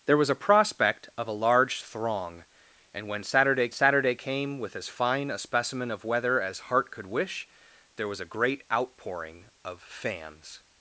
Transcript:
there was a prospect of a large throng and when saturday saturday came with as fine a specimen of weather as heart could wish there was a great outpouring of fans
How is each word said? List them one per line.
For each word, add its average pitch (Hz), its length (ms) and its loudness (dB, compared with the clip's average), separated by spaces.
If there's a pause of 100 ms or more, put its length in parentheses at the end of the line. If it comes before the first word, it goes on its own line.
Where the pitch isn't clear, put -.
there 147 120 6
was 147 120 2
a 139 60 2
prospect - 800 2
of 117 100 -4
a 110 40 -6
large 120 520 4
throng 95 640 -6 (480)
and 104 140 -8
when 104 160 -4
saturday 135 480 4
saturday 139 440 2
came 139 440 -6
with 101 180 -8
as 92 120 -10
fine 135 400 -2
a 101 100 -6
specimen 123 520 -4
of 104 140 -6
weather 120 360 0
as 95 300 -8
heart 127 200 2
could - 160 -14
wish 139 420 -6 (480)
there 110 100 -4
was 101 140 -6
a 92 40 -8
great 120 460 -2
outpouring 90 760 -6 (180)
of 90 180 -10
fans 80 800 -10 (180)